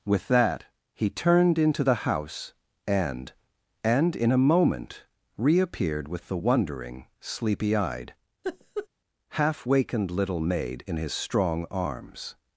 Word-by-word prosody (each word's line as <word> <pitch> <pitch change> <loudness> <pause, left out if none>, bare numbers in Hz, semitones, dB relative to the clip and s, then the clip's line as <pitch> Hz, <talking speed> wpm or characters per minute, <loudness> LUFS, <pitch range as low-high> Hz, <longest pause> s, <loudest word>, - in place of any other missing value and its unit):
With 100 -2 0
that 125 -1 +3 0.3
he 105 - -1
turned 175 - +4
into 155 -2 +3
the 130 -5 +2
house, 75 0 -3 0.3
and 75 -11 -2 0.5
and 140 +10 +3
in 115 0 +2
a 130 +1 +5
moment 160 - +2 0.3
reappeared 115 - +1
with 85 +2 -8
the 95 - -3
wondering, 75 - -1
sleepy 105 -1 -1
eyed, 65 - -3 1.2
half 150 -4 -1
wakened 125 -7 +1
little 95 -1 -1
maid 80 -7 -3
in 80 - -3
his 80 -2 -4
strong 85 -3 0
arms. 90 -9 -6
100 Hz, 125 wpm, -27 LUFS, 80-130 Hz, 1.2 s, a